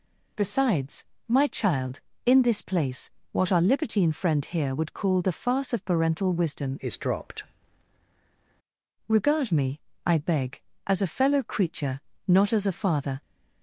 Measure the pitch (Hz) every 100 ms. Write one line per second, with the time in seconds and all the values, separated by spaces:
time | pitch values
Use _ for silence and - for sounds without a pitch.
0 | _ _ _ - 202 - 269 165 135 -
1 | - - - 247 285 - 202 139 131 131
2 | _ - - 262 240 214 - 185 135 127
3 | - - - 185 185 180 180 269 254 208
4 | 170 156 175 151 - 170 139 135 160 -
5 | 196 185 180 - - 262 269 220 - 170
6 | 165 160 190 170 170 - 135 135 127 -
7 | 131 92 - - - _ _ _ _ _
8 | _ _ _ _ _ _ _ _ _ _
9 | - 220 285 311 269 156 131 143 - -
10 | - 165 165 156 127 - _ - - 190
11 | 185 - 269 285 - - 180 - 139 135
12 | - - - 180 202 214 190 - 190 151
13 | 135 135 _ _ _ _